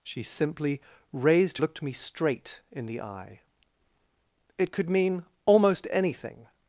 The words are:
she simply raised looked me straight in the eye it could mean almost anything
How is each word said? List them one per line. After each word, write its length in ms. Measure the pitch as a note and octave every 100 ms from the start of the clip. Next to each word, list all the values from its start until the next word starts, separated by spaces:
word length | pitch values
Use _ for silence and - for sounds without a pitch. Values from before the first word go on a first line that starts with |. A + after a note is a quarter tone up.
she 200 | - -
simply 580 | A2 - D3+ - D3 C#3 - - _
raised 460 | C3 C#3 E3+ F#3 -
looked 220 | D#3 -
me 100 | C#3+
straight 680 | B2+ - - D#3+ B2 - - _
in 140 | C#3 A2+
the 160 | A2+
eye 400 | G#2 G2 F#2+ G2 _ _ _ _ _ _ _ _ _ _ _ -
it 140 | F#3
could 180 | - E3+
mean 340 | F#3+ F#3 F3+ - _ -
almost 420 | G#3+ G3+ F#3+ -
anything 600 | F#3 F#3 B2 - - A#2+ _